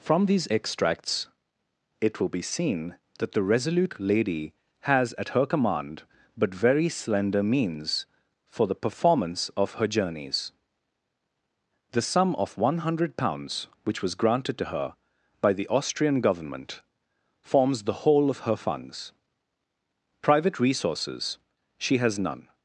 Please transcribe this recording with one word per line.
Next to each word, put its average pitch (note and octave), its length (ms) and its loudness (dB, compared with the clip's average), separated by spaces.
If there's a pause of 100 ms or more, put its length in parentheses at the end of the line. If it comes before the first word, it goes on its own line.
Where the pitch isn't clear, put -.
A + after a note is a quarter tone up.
"From F3+ 240 2
these F#3 240 2
extracts - 760 -2 (720)
it A2 220 0
will F#2 100 0
be F2 140 -4
seen F2 540 -4 (200)
that D3+ 140 -6
the G#2+ 100 2
resolute C#3 580 2
lady G2 540 0 (280)
has B2+ 360 2
at - 120 -6
her C3+ 180 2
command E2 580 -2 (320)
but G2+ 180 0
very C3+ 360 4
slender G2+ 520 0
means G2 640 -2 (440)
for A2 180 0
the F#2 140 -4
performance G#2+ 760 0
of G2 200 0
her A2+ 120 0
journeys. E2 640 -4 (1400)
The A#2+ 80 2
sum F#3 340 2
of - 220 -2
one C#3 220 0
hundred D#3+ 360 -2
pounds, C#2+ 520 -4 (180)
which G#2+ 160 -2
was F2+ 140 -4
granted A#2+ 420 0
to - 80 -4
her D2 300 -6 (440)
by G#2 140 4
the F#2+ 140 -2
Austrian C#3 520 2
government, D#2+ 640 -2 (580)
forms C3 440 2
the G2+ 200 -4
whole D3 260 4
of B2+ 100 -4
her A2 180 -2
funds. - 560 -8 (1080)
Private D#3 380 2
resources E2 760 -2 (400)
she C3+ 200 0
has A2+ 220 0
none. D2+ 300 -4 (140)